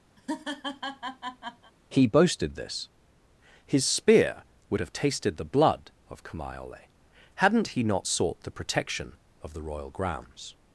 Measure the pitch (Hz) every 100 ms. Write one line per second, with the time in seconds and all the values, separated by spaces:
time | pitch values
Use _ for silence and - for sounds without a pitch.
0 | _ _ - 302 - 285 277 277 269 262
1 | 247 262 247 254 233 - - _ _ -
2 | 123 147 175 - 78 65 53 - - _
3 | _ _ _ _ - - - 143 - -
4 | - 220 76 - - _ _ 98 87 -
5 | 143 139 107 87 78 135 151 71 - _
6 | _ - - 82 67 67 64 - - _
7 | _ _ - - 196 226 190 - 110 92
8 | - - 87 76 - - 101 - - -
9 | - 71 _ _ - 80 78 73 71 -
10 | 92 69 62 - - - _